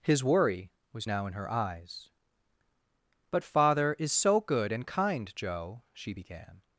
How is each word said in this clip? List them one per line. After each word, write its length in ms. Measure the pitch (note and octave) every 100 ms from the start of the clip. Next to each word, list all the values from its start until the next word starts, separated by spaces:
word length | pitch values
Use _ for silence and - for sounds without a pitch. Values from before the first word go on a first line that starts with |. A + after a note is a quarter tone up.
His 200 | - D3
worry 480 | B2+ F#3 C#3 F#2 F#2 _ _
was 160 | A#2 A2
now 180 | G2+ G2
in 80 |
her 160 | F#2+ -
eyes. 600 | A#2 G2+ E2+ F2 - - _ _ _ _ _ _ _ _ _ _ _ _
"But 120 | F3+
father 500 | - D3+ D3+ D3 D3
is 180 | - D#3
so 280 | - G3+ G#3+
good 320 | G#3 C3 G#2
and 140 | A2+ B2
kind, 500 | - G3+ D3+ G2 -
Joe," 460 | G2 F2 E2+ A#2 _
she 220 | - -
began. 520 | G2+ F2 E2 F2 F#2 _